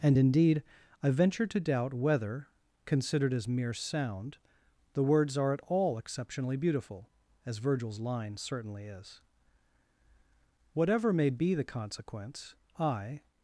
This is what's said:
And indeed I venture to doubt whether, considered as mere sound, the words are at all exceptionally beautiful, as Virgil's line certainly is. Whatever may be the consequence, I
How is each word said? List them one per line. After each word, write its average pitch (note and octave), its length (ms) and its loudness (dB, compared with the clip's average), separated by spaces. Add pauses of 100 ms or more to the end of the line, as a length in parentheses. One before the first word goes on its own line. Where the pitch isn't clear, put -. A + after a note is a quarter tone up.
And C#3+ 160 6
indeed C#3 460 6 (420)
I C#3+ 60 4
venture F3+ 360 4
to G3+ 140 -2
doubt C3+ 340 -2
whether, B2+ 540 0 (380)
considered C#3 480 0
as A2+ 140 -2
mere B2 260 -2
sound, A#2+ 640 -6 (560)
the C#3 100 0
words D3 340 4
are C#3 160 0
at C#3+ 140 -6
all F3+ 300 0
exceptionally B2+ 580 -6
beautiful, C3+ 540 -2 (360)
as A2+ 120 -6
Virgil's A#2 420 -2
line A2 380 -4
certainly G#2+ 460 -8
is. G2+ 360 -16 (1500)
Whatever G#3 380 2
may D#3 180 4
be D#3 240 0
the D3 100 -2
consequence, G#2+ 920 -10 (240)
I C3+ 420 -4 (240)